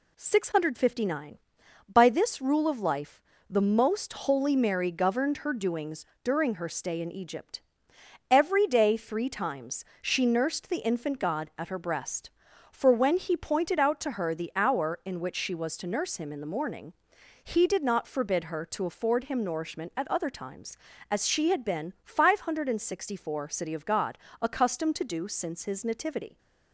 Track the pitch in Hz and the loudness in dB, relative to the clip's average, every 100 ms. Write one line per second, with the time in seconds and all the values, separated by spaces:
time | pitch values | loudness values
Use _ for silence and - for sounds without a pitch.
0 | _ _ - 415 - 392 339 240 240 247 | _ _ 0 0 4 2 2 2 0 0
1 | 202 151 147 - _ _ - - - 233 | -2 -2 -8 -20 _ _ -20 -20 4 8
2 | 247 240 453 - 262 302 311 262 185 143 | 8 6 0 0 0 2 2 0 0 -2
3 | 147 - _ _ _ 196 202 214 269 403 | -6 -16 _ _ _ 0 4 4 4 2
4 | - - - 277 277 269 226 185 180 170 | -4 -6 0 2 4 2 2 2 -2 2
5 | 185 214 277 285 294 254 185 165 151 156 | 0 2 -2 -2 -4 -2 -2 -2 -6 -10
6 | - _ 240 285 294 170 165 - 180 165 | -16 _ -2 0 0 -2 -6 -6 -6 -4
7 | 170 190 175 160 - - _ _ _ _ | -6 -8 -8 -10 -12 -18 _ _ _ _
8 | - - _ 262 302 392 403 247 208 220 | -20 -20 _ 6 6 2 4 6 6 4
9 | - 220 254 - 175 139 117 - - - | -2 -4 -4 -4 -6 -6 -10 -12 -14 -12
10 | - - 247 233 285 - - 339 226 240 | -4 2 4 4 2 -2 -6 -4 0 -2
11 | 294 269 180 156 156 - 170 190 170 151 | -2 -2 -2 -2 -6 -10 -8 -6 -4 -4
12 | - - - _ _ - - - 269 233 | -4 -10 -12 _ _ -20 -20 4 4 6
13 | 262 359 - 349 - 302 339 330 277 311 | 4 2 0 -2 0 -2 0 2 2 0
14 | 311 202 165 165 175 190 220 240 156 170 | -6 -4 -4 -2 -4 0 2 2 0 -4
15 | 190 180 180 - - 170 160 - 175 220 | -6 -4 -4 -4 -6 -4 -4 -6 -4 -4
16 | 349 - 147 147 147 208 294 135 127 - | -4 -6 -8 -8 -6 -4 -4 -6 -12 -20
17 | _ _ - - - 339 349 392 269 233 | _ _ -20 -20 -2 4 4 4 2 0
18 | - 277 202 180 165 160 165 - 180 - | 0 -4 0 0 -2 -8 -8 -4 -6 -2
19 | 226 240 254 262 196 160 160 - 165 - | 0 0 0 -2 -2 -2 -6 -8 -8 -6
20 | 277 - 185 - 131 - - - - - | -2 -2 -2 -6 -14 -14 -18 -20 -20 -20
21 | - 208 - - 311 285 226 165 160 - | -4 -2 0 0 2 0 0 -4 -6 -12
22 | - - 320 403 - 311 269 220 - 185 | -6 4 4 4 -2 -2 -2 -2 -4 -10
23 | - 196 - 151 147 - 160 160 - 214 | -8 -8 -6 -6 -6 -6 -6 -6 -2 0
24 | 127 - - - 233 - 247 - 320 302 | 0 -6 -20 -6 -6 2 0 2 -2 -2
25 | 262 165 202 - 165 170 - 196 226 226 | -4 -4 -6 -6 -6 -6 -6 -4 -4 -4
26 | 320 262 - _ _ _ _ | -4 -6 -8 _ _ _ _